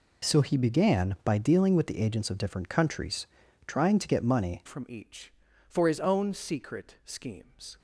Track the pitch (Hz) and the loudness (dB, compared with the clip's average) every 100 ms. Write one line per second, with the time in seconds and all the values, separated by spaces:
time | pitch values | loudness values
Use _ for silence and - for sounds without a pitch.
0 | _ _ - 156 135 139 123 131 214 101 | _ _ 0 2 2 2 2 4 4 4
1 | 90 101 - 104 113 175 190 180 147 - | 2 -2 0 2 4 4 4 2 0 -2
2 | 113 107 - 98 104 95 90 - 160 - | -2 0 -4 -4 -4 -6 -2 0 0 -2
3 | 76 - - _ _ _ - 127 170 208 | -8 -8 -12 _ _ _ -8 0 2 2
4 | - - 117 127 90 82 - 147 - 113 | 2 0 2 2 0 -6 -12 -14 -12 -14
5 | - - - _ _ _ _ 180 170 156 | -16 -20 -20 _ _ _ _ 2 2 2
6 | 185 196 202 190 - 143 - 104 - - | 0 2 0 -4 -6 -6 -6 -12 -12 -20
7 | - - 131 90 - _ - - | -16 -12 -12 -14 -20 _ -20 -18